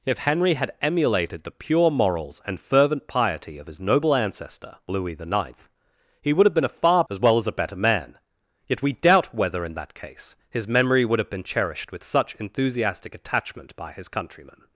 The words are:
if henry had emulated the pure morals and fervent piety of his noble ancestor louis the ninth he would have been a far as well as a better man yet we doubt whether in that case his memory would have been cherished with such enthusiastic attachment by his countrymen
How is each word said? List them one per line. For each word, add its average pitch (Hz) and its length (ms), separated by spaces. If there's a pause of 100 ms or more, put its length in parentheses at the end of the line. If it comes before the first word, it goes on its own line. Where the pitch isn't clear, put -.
if 127 160
henry 170 360
had 131 160 (100)
emulated 117 600
the - 80
pure 165 400
morals 92 560
and 95 120
fervent 143 460
piety 85 540
of 73 80
his 80 120
noble 139 360
ancestor - 600 (100)
louis 92 260
the 80 140
ninth 87 420 (500)
he 147 140
would 190 140
have 170 80
been 139 160
a - 80
far 175 300
as 95 100
well 117 200
as 110 80
a 98 100
better 90 180
man 95 440 (480)
yet 131 160
we 139 100
doubt 175 400
whether 90 320
in 82 80
that 78 220
case - 400 (160)
his 107 160
memory 127 360
would 113 140
have 104 140
been 95 100
cherished - 500
with 90 120
such - 320
enthusiastic 113 800
attachment - 600
by 82 160
his - 160
countrymen - 680